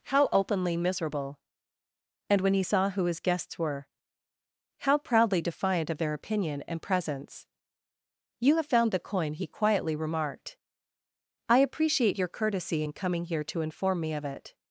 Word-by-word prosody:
how 280 +1 +3
openly 185 -3 +1
miserable! 155 -6 -2 0.9
and 200 -2 +4
when 195 0 +3
he 195 -1 +2
saw 195 +1 +2
who 190 -2 -1
his 170 -1 -1
guests 180 -1 -1
were, 145 -4 -3 0.9
how 280 +1 +4
proudly 225 -9 +3
defiant 170 -1 -1
of 165 - -2
their 155 -1 -1
opinion 155 -2 -3
and 165 -1 -6
presence. 155 -7 -3 0.9
"You 280 +7 +5
have 320 -2 0
found 235 -4 +4
the 185 - +1
coin," 170 -5 -3
he 155 - -5
quietly 205 -5 +1
remarked. 155 - -4 0.9
"I 235 - +7
appreciate 275 -6 +3
your 180 -1 0
courtesy 185 -6 -1
in 150 -1 -3
coming 175 0 -3
here 160 -3 -3
to 165 +1 -3
inform 175 +3 -1
me 155 -1 -3
of 150 -1 -4
it. 140 -1 -9
180 Hz, 160 wpm, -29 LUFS, 155-205 Hz, 0.9 s, I